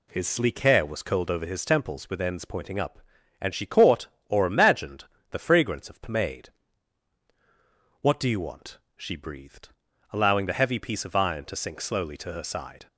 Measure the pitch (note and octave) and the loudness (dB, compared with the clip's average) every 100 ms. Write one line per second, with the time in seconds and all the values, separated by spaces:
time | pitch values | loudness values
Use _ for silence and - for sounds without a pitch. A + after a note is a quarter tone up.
0 | _ F#2 F#2 - A#2 - C3+ A#2 D2+ D2+ | _ -6 -4 0 0 2 4 4 2 -6
1 | - F#2+ F2 F2 E2 F#2 - D#3 - C#2+ | -2 -2 0 -2 -4 -6 0 0 0 -10
2 | - F#2 F2+ F2+ - F#2 F2 G2 F2+ - | -8 -4 -4 -4 -8 -10 -6 -6 -6 -8
3 | _ _ _ _ F#2+ - G#2 - G3+ A#2 | _ _ _ _ -6 -6 0 8 8 6
4 | - _ _ G#2 F2+ A2 G#3 D3 C#2+ C#2 | -2 _ _ 2 2 4 4 4 -4 -14
5 | - _ _ F2+ - E3+ C#3+ D2 - - | -20 _ _ -10 4 4 4 -4 -10 -14
6 | - A2+ E2+ C2 - _ _ _ _ _ | -4 -2 -2 -6 -18 _ _ _ _ _
7 | _ _ _ _ _ _ _ _ _ _ | _ _ _ _ _ _ _ _ _ _
8 | C#3+ D3 B2+ G#2 D#2 - - - _ _ | 0 2 0 -2 -4 -10 -18 -20 _ _
9 | - D#2+ D#2+ C#2 C2+ - - _ _ _ | -8 -8 -8 -12 -16 -20 -20 _ _ _
10 | _ G#2 G#2 G2+ F#2+ F2 C3 A#2+ - G#2+ | _ 0 2 2 0 0 0 0 -4 -8
11 | F#2 G2 F#2+ D#2 C2+ - F#2+ D2+ - G#2 | -2 2 2 -2 -8 -8 -8 -8 -4 -4
12 | E2 D2 - E2 D#2 F2 C2 - - | -4 -8 -8 -8 -8 -8 -10 -16 -20